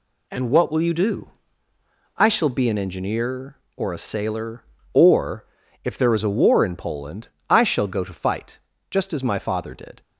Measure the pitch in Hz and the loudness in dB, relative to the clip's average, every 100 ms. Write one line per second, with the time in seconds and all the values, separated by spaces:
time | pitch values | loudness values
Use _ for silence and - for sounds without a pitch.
0 | _ _ _ 123 123 143 170 156 170 160 | _ _ _ -6 2 2 2 0 -2 0
1 | 214 156 - _ _ _ _ _ _ _ | -2 -4 -10 _ _ _ _ _ _ _
2 | _ - 214 - 151 123 123 107 98 92 | _ 0 2 2 -2 0 0 0 -2 -4
3 | 95 113 120 131 131 _ _ - 104 85 | -4 -2 -4 -6 -12 _ _ -6 -6 -6
4 | - 139 107 110 113 117 _ _ _ 139 | -6 -4 -4 -4 -8 -12 _ _ _ 6
5 | 175 127 71 107 _ _ _ _ 127 - | 6 6 0 -8 _ _ _ _ -10 0
6 | 123 110 104 104 185 240 101 87 87 73 | 2 2 0 4 4 4 2 -2 -6 -6
7 | 71 92 - _ _ 196 247 - 101 98 | -8 -12 -16 _ _ 2 4 0 -2 -2
8 | 90 90 127 87 - - _ _ _ 190 | -4 -4 -4 -4 -10 -20 _ _ _ -4
9 | - 147 127 98 - 92 78 64 - - | -4 -4 -2 -2 -2 -4 -6 -14 -16 -20
10 | _ | _